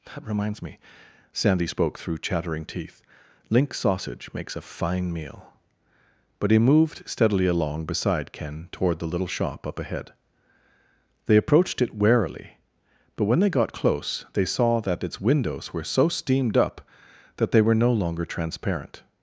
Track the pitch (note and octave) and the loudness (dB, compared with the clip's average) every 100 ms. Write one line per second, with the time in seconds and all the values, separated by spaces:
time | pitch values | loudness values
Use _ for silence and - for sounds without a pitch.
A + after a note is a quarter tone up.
0 | - - A2 G#2 G#2+ G#2 D#2+ - - - | -14 -12 -4 -2 -2 -6 -10 -14 -20 -20
1 | - _ _ - G#2+ F#2 E2+ - E2 - | -20 _ _ 0 2 2 0 0 -2 -2
2 | - D#2+ - F2+ E2 D#2 D#2 F#2 E2 _ | -6 -6 -2 -4 -2 -6 -6 -10 -10 _
3 | _ - _ _ _ A#2 C#3+ - A2+ F#2 | _ -20 _ _ _ 2 2 0 0 0
4 | - A#1+ - - E2+ E2 - - E2+ F#2 | -4 -10 -10 -10 -8 -10 -12 -4 -2 0
5 | F2+ E2 D2 - - _ _ _ _ _ | -2 -4 -8 -14 -20 _ _ _ _ _
6 | _ _ _ _ G2+ A2 A#2 D#3 D#3+ - | _ _ _ _ 4 6 6 4 4 -2
7 | - - A2 G2 F#2 F2 D2+ D#2 D#2+ E2 | -14 2 2 4 2 2 0 -2 -4 -2
8 | G#2 E2 D2+ - D2+ D2+ F2 - F#2 E2 | 0 -2 -4 -10 -10 -10 -12 -2 0 0
9 | E2 F2 F2+ - E2 C#2 D#2 D#2 D#2 D#2+ | -2 -2 -4 -2 -4 -4 -8 -8 -6 -8
10 | - _ _ _ _ _ _ _ _ _ | -10 _ _ _ _ _ _ _ _ _
11 | _ _ - G#2+ - D3+ F3+ - B2+ A2 | _ _ 4 4 6 2 2 -2 -4 2
12 | G#2 A#2+ D#2+ - - _ _ _ _ _ | 2 4 0 -6 -16 _ _ _ _ _
13 | _ - G#2 C3 G3+ C#3 A2 - - D2 | _ -4 0 2 2 2 -2 0 0 0
14 | - - - - F#2 - A#2+ A#2 G#2+ E2+ | -4 -10 -6 -2 -2 2 2 2 -2 -4
15 | F2 - G2 D3 F#2+ C#2+ - E2 - - | -4 -2 0 2 0 -6 -8 -8 -2 2
16 | D#3+ - - C3+ B2 B2 D#2+ - - _ | 2 0 0 0 2 2 2 -2 -20 _
17 | - - - - A2+ A2+ A2 A2+ A#2+ A#2 | -20 -20 -20 -4 2 4 4 4 2 2
18 | F2 E2 E2+ - E2 - G2+ E2+ - - | 0 -2 -4 -4 -6 -4 -4 -4 -6 -20
19 | _ _ | _ _